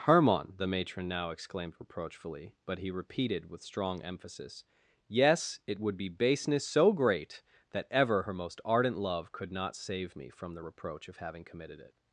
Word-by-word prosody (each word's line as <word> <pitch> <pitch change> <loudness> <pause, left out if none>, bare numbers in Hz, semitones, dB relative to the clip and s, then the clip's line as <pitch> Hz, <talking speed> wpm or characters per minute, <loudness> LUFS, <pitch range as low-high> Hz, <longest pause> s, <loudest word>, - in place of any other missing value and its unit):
"Hermon!" 150 - +7
the 95 - -2
matron 95 0 -2
now 90 -1 -3
exclaimed 85 +1 -8
reproachfully; - - -11
but 95 -1 -5
he 95 0 -5
repeated 95 +7 -3
with - - -13
strong 95 -4 -4
emphasis: 90 +2 -11 0.4
"Yes, 140 +9 +5
it 105 - -3
would 105 -2 -1
be 95 0 -5
baseness 140 - +2
so 205 +8 +7
great 135 - +1 0.3
that - - -4
ever 120 -8 +5
her 100 +1 -5
most 90 -1 -8
ardent 115 +1 +3
love 90 -4 -3
could - - -9
not 95 0 -4
save 95 -3 -6
me - - -13
from 90 -2 -12
the 85 - -12
reproach 80 -1 -10
of - - -16
having 85 +1 -10
committed 80 -2 -15
it. - - -21
95 Hz, 180 wpm, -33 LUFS, 90-120 Hz, 0.4 s, Hermon